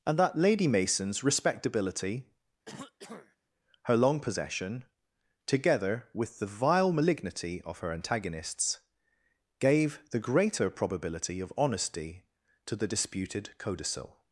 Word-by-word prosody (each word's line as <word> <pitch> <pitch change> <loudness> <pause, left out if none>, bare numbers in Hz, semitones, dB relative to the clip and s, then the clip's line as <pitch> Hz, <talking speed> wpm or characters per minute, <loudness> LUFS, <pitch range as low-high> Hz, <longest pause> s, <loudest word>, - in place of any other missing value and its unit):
and 150 +1 +1
that 185 -3 +4
Lady 195 +2 +5
Mason's 95 -3 +2
respectability, 125 -5 0 1.6
her 120 - +4
long 135 +6 +4
possession, 120 -2 -4 0.6
together 115 -4 +2
with 115 +2 -5
the 105 - -2
vile 175 - +3
malignity 140 - -1
of 80 - -11
her 90 -2 -4
antagonists, 85 -2 -2 0.8
gave 145 +2 +4
the 120 - 0
greater 155 - +2
probability 85 +2 -4
of 95 - -7
honesty 80 +4 -1 0.4
to - - -4
the - - -2
disputed 95 -1 -3
codicil? - - -6
115 Hz, 110 wpm, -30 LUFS, 95-145 Hz, 1.6 s, Lady